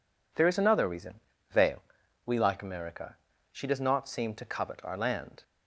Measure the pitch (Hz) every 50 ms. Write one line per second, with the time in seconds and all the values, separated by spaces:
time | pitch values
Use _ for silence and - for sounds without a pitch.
0 | _ _ _ _ _ _ _ - 160 175 180 202 196 214 220 170 113 92 87 87
1 | - 90 - - _ _ _ _ _ _ - 107 95 80 67 - _ _ _ _
2 | _ _ _ _ _ - 120 117 110 98 98 - 104 95 92 87 85 85 - -
3 | 78 69 - _ _ _ _ _ _ _ _ - - 131 139 135 135 131 135 135
4 | - - - - 117 110 104 - 120 - - - 98 - - - - - 92 98
5 | 110 123 117 85 67 - - - _ _ _ _ _